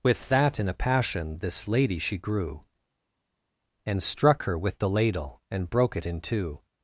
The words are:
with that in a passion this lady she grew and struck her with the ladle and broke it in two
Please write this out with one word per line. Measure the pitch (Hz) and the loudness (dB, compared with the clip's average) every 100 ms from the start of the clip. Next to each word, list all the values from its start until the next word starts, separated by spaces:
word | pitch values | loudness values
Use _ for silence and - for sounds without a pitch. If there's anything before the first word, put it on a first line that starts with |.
with | 127 117 - | 2 2 2
that | 131 143 - | 4 4 2
in | 98 | -2
a | |
passion | - 127 131 120 - 80 82 | 0 2 2 2 -2 -4 -4
this | 90 - - | -2 -2 2
lady | 117 131 85 | 2 2 0
she | - 92 | -2 -4
grew | - 104 80 71 _ _ _ _ _ _ _ _ _ _ _ _ - | -2 -2 -2 -6 _ _ _ _ _ _ _ _ _ _ _ _ -4
and | 101 | -2
struck | - - 143 147 | -2 4 4 4
her | - 82 | 0 -2
with | 95 - | -2 -2
the | 98 | -2
ladle | 101 113 90 71 - _ | 2 2 0 -8 -14 _
and | 95 87 | -6 -2
broke | 117 127 - | 0 0 0
it | |
in | 87 85 | -6 -6
two | - 110 85 69 _ _ | -4 -2 -2 -8 _ _